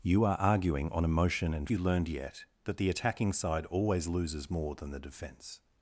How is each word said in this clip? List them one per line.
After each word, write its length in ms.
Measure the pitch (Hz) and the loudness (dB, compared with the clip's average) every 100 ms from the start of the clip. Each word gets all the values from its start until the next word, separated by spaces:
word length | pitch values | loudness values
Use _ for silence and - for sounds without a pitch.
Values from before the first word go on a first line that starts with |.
"You 200 | 90 95 | 4 4
are 120 | 107 95 | 4 4
arguing 540 | 98 104 90 71 78 | 4 4 2 0 0
on 140 | 85 | 2
emotion 480 | 82 82 90 - 85 | 2 4 4 2 0
and 160 | 78 73 | -2 -2
you 100 | 104 | 0
learned 300 | 90 90 85 | 2 2 0
yet 360 | 71 67 - - _ | -4 -8 -12 -20 _
that 120 | - 98 | -8 -2
the 120 | 95 | -2
attacking 420 | 85 120 - 107 | 0 -2 0 -2
side 340 | 92 90 80 78 | -2 -2 -2 -2
always 420 | 92 104 90 82 | 0 2 0 0
loses 420 | 87 82 78 67 | -2 -2 -6 -4
more 240 | 85 76 | -4 -4
than 160 | 71 71 | -6 -8
the 80 | 71 | -10
defense?" 640 | 67 - 71 64 - - _ _ | -12 -12 -12 -12 -18 -20 _ _